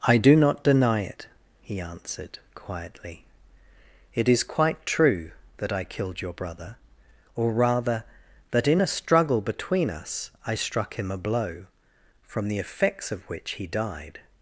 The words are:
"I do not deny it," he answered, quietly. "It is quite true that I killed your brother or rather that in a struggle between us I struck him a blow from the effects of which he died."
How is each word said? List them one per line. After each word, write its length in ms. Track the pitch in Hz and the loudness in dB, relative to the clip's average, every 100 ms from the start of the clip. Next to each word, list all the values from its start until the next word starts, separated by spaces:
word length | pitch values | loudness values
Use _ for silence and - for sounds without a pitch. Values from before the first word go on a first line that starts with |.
"I 140 | - 120 | 4 6
do 180 | 123 | 8
not 280 | 156 147 143 | 8 6 4
deny 380 | 143 135 123 110 | 4 4 4 2
it," 260 | 95 - - _ _ _ | -4 -10 -20 _ _ _
he 180 | - 98 | -8 -8
answered, 600 | 85 85 - - 82 - _ | -6 -10 -12 -12 -12 -16 _
quietly. 720 | - - 87 87 - 87 80 _ _ - _ _ _ - _ _ | -18 -10 -10 -10 -14 -16 -16 _ _ -20 _ _ _ -20 _ _
"It 120 | - 113 | 0 4
is 160 | 120 | 4
quite 420 | - - 160 - | 2 0 0 0
true 460 | - - 156 92 80 - - - | -6 4 4 4 -6 -18 -20 -8
that 140 | 101 | -4
I 120 | 98 | -4
killed 380 | 92 - 95 90 | -6 -6 -6 -6
your 120 | 92 | -10
brother 460 | 87 90 82 85 117 _ _ _ _ _ - | -8 -10 -8 -14 -16 _ _ _ _ _ -2
or 160 | 117 | 0
rather 540 | 110 120 123 120 113 - - _ - _ | 2 2 2 0 -4 -6 -20 _ -20 _
that 160 | 120 139 | 0 4
in 140 | 170 | 2
a 80 | 190 | 2
struggle 540 | - - 165 156 117 | -4 2 2 4 0
between 480 | 104 - - 185 135 | 0 -6 -2 -2 0
us 400 | 78 - - - _ - | -4 -10 -10 -10 _ -6
I 80 | |
struck 460 | 110 - 117 104 - | -4 -2 -4 -4 -6
him 100 | 95 | -6
a 80 | 95 | -4
blow 480 | 104 117 101 85 95 _ _ _ _ _ _ | -2 -2 -2 -8 -16 _ _ _ _ _ _
from 220 | 117 104 | -6 -2
the 120 | 101 | -4
effects 520 | 90 - - - - | -6 -2 -2 -2 -10
of 160 | 95 - | -10 -8
which 240 | 82 - | -10 -10
he 140 | - 90 | -10 -6
died." 540 | 107 110 80 73 - _ _ | -4 -4 -8 -14 -18 _ _